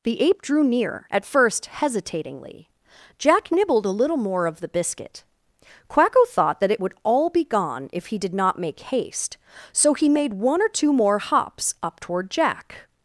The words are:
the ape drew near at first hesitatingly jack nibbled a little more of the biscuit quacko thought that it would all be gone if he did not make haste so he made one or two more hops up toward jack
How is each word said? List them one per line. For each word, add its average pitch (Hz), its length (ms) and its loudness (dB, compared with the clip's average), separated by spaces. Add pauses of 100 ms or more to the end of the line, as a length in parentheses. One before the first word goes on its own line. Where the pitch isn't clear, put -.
the - 180 -2
ape 339 200 2
drew 302 220 2
near 240 480 -2
at 196 140 -2
first - 420 2
hesitatingly 160 1000 -6 (500)
jack 339 340 2
nibbled 339 340 2
a 190 60 0
little 262 260 0
more 185 300 -2
of 165 120 -6
the 165 80 -8
biscuit - 560 -6 (640)
quacko 381 380 4
thought 156 340 0
that 196 120 2
it 214 100 -2
would 190 240 -6
all 277 280 0
be 339 140 0
gone 143 480 -2
if 175 140 -8
he 214 120 -6
did 185 160 -4
not 190 260 0
make 165 200 -6
haste - 580 -6 (340)
so 294 220 4
he 302 160 2
made 294 240 0
one 254 280 0
or 453 60 2
two 294 240 0
more 208 280 4
hops - 640 -2
up 165 160 -10
toward 180 300 -6
jack - 580 -4 (160)